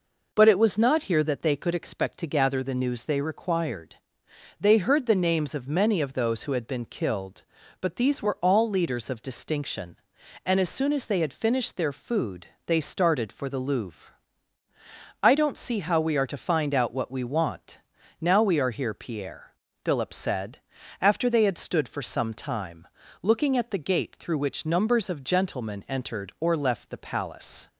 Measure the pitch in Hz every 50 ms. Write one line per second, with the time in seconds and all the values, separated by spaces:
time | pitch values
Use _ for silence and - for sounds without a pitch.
0 | _ _ _ _ _ _ _ - 214 220 196 190 226 214 - 214 226 247 302 320
1 | - - 180 156 151 151 143 - - 156 147 - - 175 165 - - - - -
2 | 151 123 _ - - 143 151 147 135 135 135 131 131 135 131 127 127 123 123 120
3 | - - 143 143 143 160 156 - - - 170 165 170 147 107 85 82 _ - _
4 | _ _ _ _ _ _ - - - - - _ 180 208 220 214 175 214 277 311
5 | 247 226 208 190 175 170 170 160 151 139 - 139 127 131 151 175 202 226 214 170
6 | 147 131 - 131 120 117 117 - - - 135 123 113 - 131 123 117 _ - -
7 | 170 139 113 98 95 95 - - _ _ _ - - - - _ - 175 - -
8 | 240 277 277 - - 208 - _ - 185 190 214 233 226 202 190 175 143 127 120
9 | - - 127 110 - 135 - - - - 156 147 139 - - - 90 87 - _
10 | _ _ _ _ - - - - _ - 190 190 185 175 - - 269 285 294 277
11 | - - 208 180 165 143 - _ - 220 247 262 - - - - 170 147 139 -
12 | _ - 240 208 135 101 92 87 - - _ _ _ - 170 165 151 - - -
13 | 185 170 156 131 113 104 - - 139 135 131 131 127 139 143 123 104 90 78 _
14 | - - _ _ _ _ _ _ _ _ _ _ _ _ _ _ - - - -
15 | - - - _ - 220 277 277 302 294 202 - - - 240 208 156 165 175 160
16 | 160 160 151 143 135 - - - - - 170 160 151 147 139 131 123 - 113 131
17 | 117 - 131 131 123 120 135 160 165 123 90 - _ - - - _ _ _ _
18 | _ - _ _ 160 170 185 208 226 202 175 147 131 127 107 117 135 113 107 _
19 | - - 117 104 95 90 73 73 - - _ _ _ _ _ _ _ 170 143 123
20 | 113 _ - - - 120 104 95 98 107 127 _ _ _ _ - - - - -
21 | 160 196 202 - - 247 214 233 214 202 180 - - - - 160 131 - - 143
22 | 131 - - 143 117 113 110 - - 151 127 107 95 85 85 82 82 - _ _
23 | - - - _ - 196 226 220 294 277 262 254 233 _ - 180 143 - 185 160
24 | 113 - - _ - - 165 143 143 139 - - - 156 165 180 208 208 240 233
25 | - - 175 143 131 - 180 180 190 175 - 135 113 110 104 98 - - 131 131
26 | 123 - 120 104 98 95 _ _ - 170 170 151 143 131 120 - - _ - -
27 | - - - 113 95 85 80 - - - - - - _ _